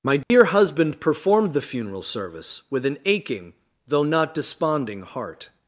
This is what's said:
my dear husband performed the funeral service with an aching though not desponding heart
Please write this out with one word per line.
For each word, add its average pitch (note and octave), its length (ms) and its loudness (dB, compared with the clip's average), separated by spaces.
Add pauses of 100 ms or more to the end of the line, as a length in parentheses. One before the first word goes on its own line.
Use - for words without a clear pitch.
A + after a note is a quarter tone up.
my C#3 140 2
dear A#3+ 280 6
husband E3 540 2
performed F#3+ 540 2
the C#3 80 0
funeral G#2 400 -8
service F2 720 -10
with C3 160 -2
an C#3+ 160 -2
aching A#2+ 500 -2 (320)
though D3 200 0
not D#3 280 2
desponding C#3+ 680 -2
heart F2+ 480 -12 (180)